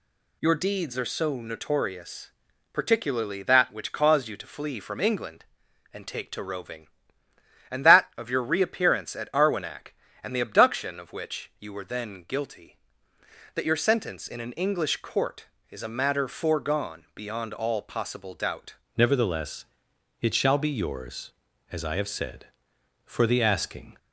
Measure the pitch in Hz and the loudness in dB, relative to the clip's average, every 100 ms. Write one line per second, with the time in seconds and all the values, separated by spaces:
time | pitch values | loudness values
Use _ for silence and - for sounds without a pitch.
0 | _ _ _ _ 156 156 196 196 156 127 | _ _ _ _ 2 2 0 -2 -2 -4
1 | 123 - 156 131 113 113 - 147 110 92 | -4 -2 -2 -2 -6 -8 0 0 0 -4
2 | 87 - - _ _ _ _ - - 226 | -12 -14 -16 _ _ _ _ -6 2 2
3 | 151 123 104 101 95 127 120 107 - - | 2 -2 -2 -4 4 4 4 -4 -10 2
4 | 151 151 113 101 - - 151 117 - 104 | 4 4 0 -12 -12 -8 -6 -6 -8 -2
5 | 202 196 90 82 - _ _ _ _ 104 | 0 -2 -6 -12 -20 _ _ _ _ -14
6 | 98 120 101 - 95 92 85 80 80 _ | -8 -8 -8 -8 -6 -6 -8 -14 -16 _
7 | _ _ _ _ _ _ - 131 147 180 | _ _ _ _ _ _ -10 4 8 8
8 | - - 113 127 123 175 185 - 180 113 | 8 -12 -2 0 2 0 0 2 2 2
9 | 87 101 110 139 151 113 85 71 - _ | -2 -8 -2 4 4 4 -4 -10 -16 _
10 | _ _ 110 127 117 180 247 - 98 87 | _ _ -6 -4 2 6 6 4 -8 -10
11 | 87 98 85 - - _ 104 101 98 123 | -10 -8 -8 -10 -12 _ -10 -10 -6 -6
12 | 113 98 85 135 135 - 82 _ _ _ | -6 -10 -6 -4 -4 -12 -20 _ _ _
13 | _ _ _ - - - 156 160 - 226 | _ _ _ -20 -8 -4 0 2 2 2
14 | 120 92 - 117 120 - 190 180 156 - | 0 -10 -10 -8 -8 -4 -2 0 -2 -2
15 | - 208 131 - - _ _ 101 110 120 | -2 -2 -2 -4 -20 _ _ -10 -6 -2
16 | 139 143 131 - 165 156 127 151 101 82 | 0 0 -4 -2 2 2 2 -2 -2 -10
17 | _ - 104 117 110 - 113 110 - 117 | _ -12 -8 -6 -6 -4 -2 -2 -2 -6
18 | 101 101 95 90 101 80 - - _ - | -6 -8 -12 -4 -2 -2 -10 -20 _ 2
19 | 120 131 104 80 76 - - _ _ _ | 4 4 2 0 -4 -10 -16 _ _ _
20 | _ _ 113 - 135 143 151 135 80 67 | _ _ 0 2 2 2 0 -2 -2 -4
21 | 62 - - _ _ _ _ 87 78 85 | -8 -12 -16 _ _ _ _ -6 -2 -2
22 | 101 - 76 76 - _ _ _ _ _ | -2 -4 -6 -8 -20 _ _ _ _ _
23 | _ - 113 123 110 95 - - - - | _ 2 4 6 4 2 0 -8 -14 -20
24 | _ | _